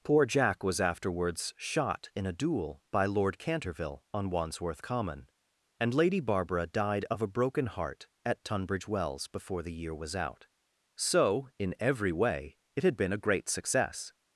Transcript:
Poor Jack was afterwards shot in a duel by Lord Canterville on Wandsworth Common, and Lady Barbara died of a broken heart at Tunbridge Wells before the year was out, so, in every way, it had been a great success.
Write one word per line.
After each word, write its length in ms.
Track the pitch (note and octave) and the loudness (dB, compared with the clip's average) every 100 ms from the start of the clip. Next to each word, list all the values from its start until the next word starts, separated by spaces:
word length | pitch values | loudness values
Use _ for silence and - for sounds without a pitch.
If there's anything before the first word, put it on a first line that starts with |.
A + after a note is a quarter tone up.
Poor 220 | - D3+ | 6 4
Jack 380 | C3 C#3+ A#2+ F#2+ | 6 4 4 2
was 180 | G2 F#2 | 0 2
afterwards 720 | F#2 F2 G2 F2 F2 E2+ - - | 2 2 -2 0 -2 -2 -8 -10
shot 520 | - E3 B2 - - | -4 -2 0 -4 -6
in 100 | - | -4
a 60 | F#2+ | -4
duel 500 | F2 D#3 C3+ D2+ D2 _ | -2 -2 0 -2 -8 _
by 160 | G#2 | 2
Lord 320 | G2 G2+ G2 F2+ | 4 4 2 0
Canterville 680 | - D#3+ F#2+ E2+ D#2 C#2+ _ | -2 -2 -2 -4 -6 -6 _
on 200 | G#2+ G2 | -4 0
Wandsworth 500 | F2 D#2+ - F2 D#2 | 0 -2 -4 -6 -6
Common, 480 | - B2 G2 C#2+ B1 _ _ _ _ _ | -4 -4 -2 -6 -14 _ _ _ _ _
and 140 | A#2+ | 0
Lady 260 | C3+ F3 G3 | 4 2 2
Barbara 460 | A#2 G2 F2+ F2+ | 0 0 0 -2
died 400 | E2+ A2+ G#2 G#2 - | -2 -2 0 -2 -2
of 100 | A2 | -2
a 60 | G#2+ | -2
broken 400 | A2 C3 D3+ B2 | 0 0 0 -4
heart 400 | - D2+ C2+ - _ | -4 -6 -6 -20 _
at 180 | A#2+ - | -4 -4
Tunbridge 440 | - G#2 F#2 G2 - | -2 -4 -2 -4 -2
Wells 400 | G#2 D#2+ C#2 - | -2 -2 -4 -10
before 340 | G2 - F#2 | -10 -6 -6
the 120 | E2 | -4
year 200 | E2 E2 | -6 -6
was 220 | D#2 D#2 | -6 -6
out, 320 | F#2 D2+ - - _ _ _ _ | -4 -4 -6 -20 _ _ _ _
so, 540 | - - F3+ A#2+ A2 C3+ - | -4 2 4 4 2 -2 -4
in 160 | F#2+ - | -4 0
every 320 | A#2 C3 G2 | 0 2 0
way, 460 | E2 A2+ D2+ C#2+ _ _ | 2 2 2 -6 _ _
it 60 | - | 0
had 160 | F#3 A#2+ | 0 2
been 160 | F#2+ | 0
a 40 | G#2 | 2
great 300 | - F#2 - | 2 2 0
success. 640 | - - C3 A2 - - _ _ | -4 0 0 0 -4 -14 _ _